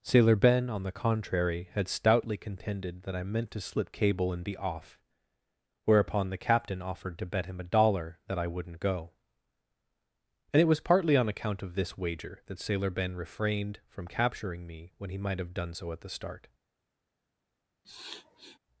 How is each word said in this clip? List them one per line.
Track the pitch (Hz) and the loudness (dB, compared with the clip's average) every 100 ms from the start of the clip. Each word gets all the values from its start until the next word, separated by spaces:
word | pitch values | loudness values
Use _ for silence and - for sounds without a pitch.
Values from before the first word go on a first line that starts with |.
Sailor | - 127 113 | 6 6 8
Ben, | 107 123 123 123 | 8 6 6 0
on | 107 | -4
the | 95 | -4
contrary, | - 113 110 - 90 87 85 90 | 0 0 0 0 0 0 -2 -4
had | 107 92 | -4 -4
stoutly | - 113 117 113 | 2 4 4 2
contended | 104 - 95 - 101 92 90 | -6 -6 -8 -6 -4 -6 -8
that | 95 | -8
I | 90 | -6
meant | 92 110 120 | -2 -4 -4
to | 110 | -8
slip | - 127 95 | -4 -4 -4
cable | - 104 92 92 | 0 2 2 0
and | 87 | -2
be | 87 - | -6 -4
off. | 95 82 - _ _ _ _ _ _ _ _ _ | -6 -6 -12 _ _ _ _ _ _ _ _ _
Whereupon | - 107 98 104 95 | 4 6 6 0 -2
the | 92 | -4
Captain | - 117 - 92 | 2 2 2 -6
offered | 92 92 92 85 | -6 -6 -8 -8
to | |
bet | 90 95 | -4 -2
him | 87 90 | -4 -8
a | 90 | 0
dollar | 110 110 95 82 82 - | 4 4 4 -4 -12 -6
that | 90 | -2
I | 87 | -2
wouldn't | 87 87 82 | -4 -8 -4
go. | 98 92 82 _ _ _ _ _ _ _ _ _ _ _ _ _ _ | -2 -2 -6 _ _ _ _ _ _ _ _ _ _ _ _ _ _
And | 147 | 4
it | 165 | 6
was | 156 | 2
partly | - 185 170 139 | 4 2 6 4
on | 110 | 2
account | - 110 98 | -2 -4 -4
of | 95 90 | -4 -2
this | 90 - | -2 -2
wager | 87 82 - - - | -4 -4 -10 -14 -12
that | 92 | -10
Sailor | - 98 98 | -2 -2 0
Ben | 92 92 | -2 -4
refrained | 90 82 - 107 104 104 101 _ | -6 -10 -2 0 0 -4 -8 _
from | - | -12
capturing | 90 - 120 - 101 85 85 | -8 0 0 0 -8 -8 -10
me | 80 82 _ | -14 -16 _
when | 98 | -8
he | 95 | -4
might | 101 92 | -4 -4
have | 87 | -4
done | 92 85 | -6 -6
so | 82 85 | -6 -8
at | 82 | -8
the | 95 | -10
start. | - 90 87 - _ _ _ _ _ _ _ _ _ _ _ _ _ - - - - _ _ - - _ _ | -10 -10 -10 -18 _ _ _ _ _ _ _ _ _ _ _ _ _ -20 -18 -16 -16 _ _ -20 -20 _ _